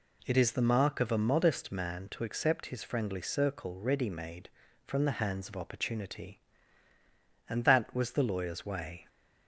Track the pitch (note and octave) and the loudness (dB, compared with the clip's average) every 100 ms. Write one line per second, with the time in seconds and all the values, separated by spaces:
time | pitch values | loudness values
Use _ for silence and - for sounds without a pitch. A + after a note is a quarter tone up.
0 | _ _ - C3 A#2+ - A#2+ B2 C#3+ - | _ _ 0 4 4 2 4 6 4 2
1 | A#2+ A2+ A2 D3 E3+ - - F#2+ F2 F2 | 0 2 2 4 4 2 -6 -4 -4 -6
2 | F#2+ - A2+ - D#3 D#3+ - A#2+ - A#2+ | -10 -6 -6 -2 0 0 -4 -10 -4 -2
3 | G#2+ F#2+ - - C#3+ C#3 F#2 F#2 A2+ C#3 | -2 -4 -4 0 0 0 -8 -4 -2 0
4 | A#2 E2 E2 F2 - _ - _ - C#3 | 0 -4 -8 -10 -14 _ -20 _ -4 0
5 | D3 - G#2+ F#2+ G2 G2+ A#2+ - - A2+ | 0 0 -2 -2 -6 -8 -8 -6 -4 -4
6 | G2 - F#2 G2+ _ _ _ _ _ _ | -6 -8 -12 -14 _ _ _ _ _ _
7 | _ _ _ _ - A#2+ A#2+ C3 A2 B2+ | _ _ _ _ -4 2 6 6 4 -2
8 | B2 - B2 F#2 F2+ E2+ - F#2 D#2+ F2 | 0 2 2 0 -2 -4 -6 -6 -6 -12
9 | - _ _ _ | -16 _ _ _